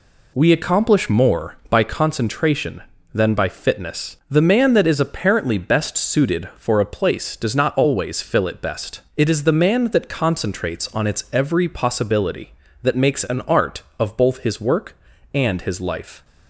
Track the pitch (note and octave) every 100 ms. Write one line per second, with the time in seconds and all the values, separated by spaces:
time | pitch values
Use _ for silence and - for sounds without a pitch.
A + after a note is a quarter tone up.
0 | _ _ _ B2+ E3 E3 - F#3 A3+ G3+
1 | - G#2 C3 E2 D#2 - - A2+ A2 -
2 | D#3 D3 A#2 - D#3+ C#3+ - - - _
3 | _ G#2 A2 G#2+ F#2+ - - - E2+ -
4 | - - _ C#3+ E3 G#3+ C4+ A3+ E3 C#3+
5 | C#3 - F#3 A3 C3+ G#2 F2+ B2 - -
6 | - - B2 E2+ G2 - - G#2+ G#2 -
7 | F#3+ G2 - - A2 C3 D3 - D3 A2+
8 | E2 D#2+ - A2+ F#2 D#2+ E2 D2+ - -
9 | _ - D3+ D#3 D3 D#3 F3+ B3 A#3 E3+
10 | - - D#3+ E3 G#2 - E2+ E2+ - A2
11 | G#2+ G2 - B2 C#3+ E3+ F3 - B2 -
12 | G#2+ G#2+ F2+ - - - _ _ B2+ B2+
13 | C3+ C3+ - B2 - D#3 D2+ - - -
14 | G#2+ - B2+ B2+ A#2 - G#2+ F3 - _
15 | - _ - C#3+ B2 F#2 - F2+ F2+ D#2+
16 | - - _ _